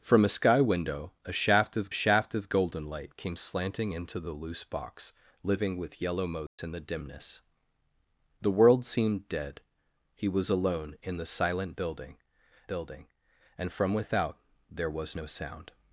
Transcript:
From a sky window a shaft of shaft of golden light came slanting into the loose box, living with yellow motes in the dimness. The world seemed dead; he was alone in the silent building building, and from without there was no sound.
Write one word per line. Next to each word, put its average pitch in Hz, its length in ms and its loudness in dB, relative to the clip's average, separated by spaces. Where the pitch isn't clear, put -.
From 107 240 6
a 98 40 2
sky 120 300 6
window 82 520 0
a 90 60 -8
shaft 107 460 4
of 101 160 -4
shaft 107 460 2
of 101 160 -4
golden 82 400 2
light 73 260 -10
came 90 200 -6
slanting 98 560 -2
into 85 260 -8
the 82 140 -6
loose 80 320 -8
box, - 480 -8
living 95 340 0
with 85 240 -8
yellow 90 240 0
motes 80 380 -6
in 82 80 -8
the 85 80 -8
dimness. - 640 -10
The 104 80 4
world 117 340 8
seemed 107 440 0
dead; 71 320 -6
he 101 120 -2
was 95 220 2
alone 87 500 0
in 92 160 -6
the 82 100 -6
silent 90 500 -2
building 76 400 -8
building, 80 380 -8
and 90 120 -4
from 98 220 0
without 101 460 -2
there 82 180 -4
was 78 280 -6
no 80 100 -6
sound. 78 480 -8